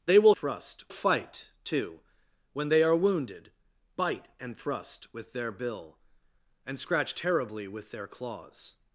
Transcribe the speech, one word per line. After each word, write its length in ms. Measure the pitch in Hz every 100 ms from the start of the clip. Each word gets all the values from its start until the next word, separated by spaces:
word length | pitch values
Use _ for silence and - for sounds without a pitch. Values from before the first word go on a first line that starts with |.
They 140 | - 196
will 160 | 214
thrust 580 | 202 143 101 - - -
fight, 640 | - 196 139 92 - - _
too, 380 | - 151 98 82 _ _ _ _ _
when 180 | 139 147
they 120 | 160
are 140 | 160 165
wounded, 560 | 196 180 120 90 87 _ _ _ _ -
bite 320 | 175 113 - _
and 160 | 127 113
thrust 580 | 147 120 - - -
with 200 | 117 110
their 180 | 123 117
bill, 460 | 95 120 104 80 _ _ _ _ _ _ _ -
and 140 | 135
scratch 340 | - 165 139
terribly 540 | - 175 165 117 107 98
with 240 | 107 101
their 160 | 113 101
claws. 680 | - 123 90 80 - - _ _